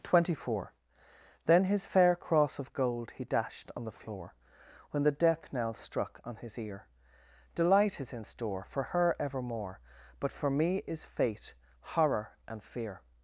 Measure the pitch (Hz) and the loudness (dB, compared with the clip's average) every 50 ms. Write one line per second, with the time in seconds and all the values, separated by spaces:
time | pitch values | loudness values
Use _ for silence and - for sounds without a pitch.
0 | - - - 170 170 - 165 - - 127 113 98 - - _ _ _ _ _ _ | 0 4 4 4 4 4 -2 -4 -2 -4 -4 -4 -4 -8 _ _ _ _ _ _
1 | - - - - - - - _ _ - 165 180 196 185 202 196 - - - 190 | -20 -20 -20 -20 -20 -20 -20 _ _ 4 6 6 6 4 2 0 0 2 6 6
2 | 180 180 175 - - - 170 156 151 143 - - 131 - _ - 131 123 120 120 | 6 6 6 2 0 2 4 4 4 2 0 -8 -8 -6 _ 0 0 0 0 -4
3 | 117 - - - 127 - 139 117 113 - - - - - - - 117 110 - - | -8 -10 -8 -10 -6 0 0 0 0 -2 -8 -10 -10 -10 -10 -8 -8 -8 -10 -10
4 | - 110 104 95 85 92 _ _ _ _ _ - - - - - - _ - 147 | -10 -10 -8 -8 -10 -12 _ _ _ _ _ -20 -20 -20 -20 -20 -16 _ -2 2
5 | 143 147 143 _ 175 147 131 - - - - 127 117 113 113 - - - - 131 | 2 2 2 _ 2 2 2 0 -8 -6 -4 -2 -2 -2 -4 -6 -10 -6 -4 -4
6 | 101 - _ - - 117 117 - - 113 - 123 110 107 98 101 - _ _ _ | -4 -4 _ -12 -10 -10 -10 -8 -10 -8 -8 -6 -6 -8 -8 -12 -14 _ _ _
7 | _ _ _ - - - - - _ _ _ - 170 175 190 202 214 208 - - | _ _ _ -20 -20 -20 -20 -20 _ _ _ 0 4 6 6 6 4 2 0 -4
8 | 135 - 135 117 107 - - - 120 107 98 92 98 - - 143 127 - - 175 | -6 -6 -6 -6 -6 -6 -6 -4 -2 -2 -2 -4 -6 -4 -4 -4 -4 -2 0 2
9 | 175 175 - - 147 139 135 135 123 123 117 113 104 92 92 - - - - - | 2 2 2 0 -4 -4 -2 -4 -4 -4 -4 -6 -6 -8 -10 -12 -18 -20 -20 -20
10 | - - - _ - 135 - - - 139 139 143 160 175 185 190 - - 165 156 | -20 -20 -8 _ -4 -4 -2 -2 -2 0 2 2 2 2 0 -2 -2 -4 -6 -6
11 | - - - - 139 117 107 - - - - _ _ _ _ _ - - - 170 | -6 -8 -2 0 0 0 0 -4 -12 -14 -14 _ _ _ _ _ -16 -4 0 2
12 | 160 147 127 107 107 - - _ _ - 113 107 - - - 127 113 107 95 - | 2 4 2 0 -2 -6 -16 _ _ -12 -12 -12 -12 -10 -8 -6 -6 -6 -8 -12
13 | _ _ _ _ | _ _ _ _